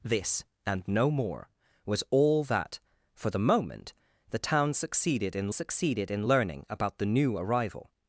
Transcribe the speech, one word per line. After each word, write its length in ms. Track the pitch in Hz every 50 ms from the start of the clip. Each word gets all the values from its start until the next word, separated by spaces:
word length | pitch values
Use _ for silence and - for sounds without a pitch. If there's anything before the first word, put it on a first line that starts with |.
| -
This, 400 | 117 117 104 87 - - - - _ _ _ _
and 180 | 101 98 92 90
no 240 | - 98 110 123 147
more, 380 | 151 139 120 95 73 57 - _ _ _ _ _ _ _ _
was 180 | 101 104 101 - _
all 340 | - 135 147 151 156 156 147
that, 340 | 135 120 98 82 - - - _ _ _ _ _ _ _
for 160 | - - 110
the 100 | 87 95
moment, 540 | 104 151 220 233 131 78 57 52 - - - _ _ _ _ _ _ -
the 100 | - 117
town 340 | - - 160 147 143 147 147
succeeded 600 | - - 160 - - - 170 147 110 101 95 -
in 180 | 98 98 101
succeeded 600 | 104 - 170 - - - 185 156 120 104 98 90
in 180 | 101 101 104
learning 380 | 117 135 131 113 90 73 69 - _
about 300 | 107 - 107 101 _ -
the 60 | 104
new 320 | 101 107 131 147 131 107
arrival. 520 | 90 90 101 120 123 117 98 - - - - _ _ _